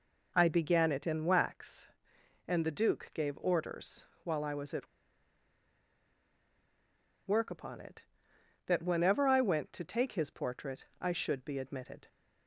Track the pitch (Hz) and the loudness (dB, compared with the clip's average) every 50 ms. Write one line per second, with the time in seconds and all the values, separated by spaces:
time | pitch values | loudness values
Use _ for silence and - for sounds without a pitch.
0 | _ _ _ _ _ _ _ 180 175 170 156 170 160 147 175 165 165 160 147 - | _ _ _ _ _ _ _ 4 4 6 4 2 2 4 4 4 6 4 2 0
1 | - 170 156 160 156 170 185 170 123 - - _ - - - - - - _ _ | 0 -2 -2 0 2 4 4 4 2 0 -4 _ -18 -16 -16 -18 -20 -20 _ _
2 | _ _ _ _ _ _ _ _ _ - 180 165 160 160 147 147 220 220 151 - | _ _ _ _ _ _ _ _ _ -2 0 0 0 0 0 2 2 2 2 0
3 | - - _ - 151 143 143 - - 185 180 165 - - - - - - - - | -4 -10 _ -2 -2 -2 -4 -2 0 2 2 2 0 -2 -10 -10 -12 -14 -14 -16
4 | - _ _ _ _ 175 160 147 151 147 147 147 143 139 - 143 - _ _ _ | -18 _ _ _ _ -4 -2 -2 -2 -4 -4 -4 -6 -4 -6 -6 -8 _ _ _
5 | _ _ _ _ _ _ _ _ _ _ _ _ _ _ _ _ _ _ _ _ | _ _ _ _ _ _ _ _ _ _ _ _ _ _ _ _ _ _ _ _
6 | _ _ _ _ _ _ _ _ _ _ _ _ _ _ _ _ _ _ _ _ | _ _ _ _ _ _ _ _ _ _ _ _ _ _ _ _ _ _ _ _
7 | _ _ _ _ _ - 202 220 226 - 165 - - 127 123 110 - - - - | _ _ _ _ _ 0 2 2 2 0 -8 -10 -8 -12 -10 -10 -12 -14 -14 -16
8 | - _ _ _ _ _ _ _ _ _ _ _ _ - 180 165 160 175 175 165 | -20 _ _ _ _ _ _ _ _ _ _ _ _ 0 0 0 2 0 2 4
9 | 170 185 208 269 285 269 262 262 262 208 165 151 131 _ - - 165 - - 233 | 4 4 4 4 4 4 4 4 4 2 2 0 -2 _ -10 -10 -10 -6 -2 -2
10 | 262 247 - 180 151 - _ - 151 123 127 - - 139 131 - - _ _ _ | -2 0 0 -2 -4 -4 _ -6 -4 -4 -4 -6 -8 -8 -8 -8 -12 _ _ _
11 | - 180 170 - - - 143 131 _ - 139 135 131 - 139 131 127 - - - | -4 -4 -2 -2 -2 -2 -2 -2 _ -6 -6 -6 -6 -6 -8 -10 -8 -10 -14 -16
12 | - - _ _ _ _ _ _ _ | -16 -20 _ _ _ _ _ _ _